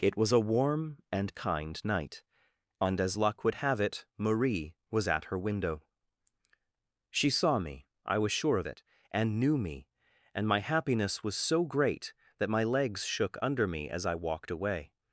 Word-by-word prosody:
"It 100 - +3
was 110 +1 +4
a 120 - +8
warm 145 +8 +1
and 100 0 -2
kind 80 0 -3
night 100 -8 -2 0.6
and, 95 -1 +1
as 95 +1 +1
luck 105 +1 +1
would 115 - +1
have 135 -4 +2
it, 105 0 -2
Marie 110 - 0
was 110 -2 +1
at 75 - +1
her 95 - -4
window. 95 -6 -3 1.3
She 145 - +4
saw 145 -1 +4
me, 70 -6 -8 0.2
I - - 0
was 105 -1 +1
sure - - +3
of - - -3
it, - - -9 0.3
and 110 +1 +1
knew 145 +3 +4
me; 80 - -6 0.4
and 100 +2 -1
my 105 0 +4
happiness 125 -7 +1
was 105 -2 -3
so 165 +8 +4
great 145 -2 0 0.2
that 110 - 0
my 110 - +3
legs 120 -3 +1
shook - - -1
under 125 -4 +1
me 80 -4 -5
as 90 - -4
I 85 -1 0
walked 80 0 -5
away. 90 -3 -3
105 Hz, 180 wpm, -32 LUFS, 90-125 Hz, 1.3 s, a